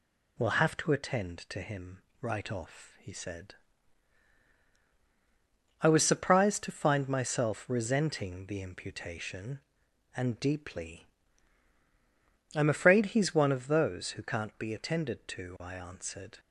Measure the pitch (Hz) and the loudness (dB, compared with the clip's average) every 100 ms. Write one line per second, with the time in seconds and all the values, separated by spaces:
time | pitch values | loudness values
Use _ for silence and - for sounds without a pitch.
0 | _ _ _ - 113 - 160 - - 139 | _ _ _ -2 0 4 2 0 -2 -2
1 | - 123 90 87 - 104 90 98 90 92 | -2 -4 -4 -10 -10 -10 -8 -10 -10 -18
2 | _ _ 117 107 - 98 78 - - - | _ _ -6 -4 -4 -8 -10 -18 -20 -20
3 | - 92 - 85 98 - _ _ _ _ | -16 -12 -10 -12 -14 -20 _ _ _ _
4 | _ _ _ _ _ _ _ _ _ _ | _ _ _ _ _ _ _ _ _ _
5 | _ _ _ _ _ _ _ _ 160 156 | _ _ _ _ _ _ _ _ 6 6
6 | - 160 - 185 208 - - - 156 143 | 6 2 6 6 6 2 -8 0 2 2
7 | 135 135 123 - 113 101 - 123 113 135 | 2 -2 0 0 0 -2 -2 -2 0 0
8 | 156 - 95 90 95 101 92 90 98 - | 0 -2 -8 -8 -8 -8 -8 -10 -12 -10
9 | 90 82 - 92 107 139 _ _ _ _ | -10 -10 -10 -10 -8 -10 _ _ _ _
10 | _ - 127 110 135 151 - 87 82 85 | _ -2 -2 0 -2 -2 -6 -10 -10 -14
11 | - _ _ _ _ _ _ _ _ _ | -20 _ _ _ _ _ _ _ _ _
12 | _ _ _ _ _ 156 147 139 180 202 | _ _ _ _ _ 2 2 6 8 8
13 | 202 233 180 156 143 131 127 156 131 90 | 6 2 2 4 4 2 2 2 2 -2
14 | - - - 113 107 _ 110 107 - 165 | -8 -8 -4 -4 -4 _ -8 -6 -2 -2
15 | 139 98 - - 90 90 90 92 90 92 | -2 -6 -8 -10 -10 -10 -10 -10 -10 -10
16 | - 101 95 - _ | -10 -10 -14 -18 _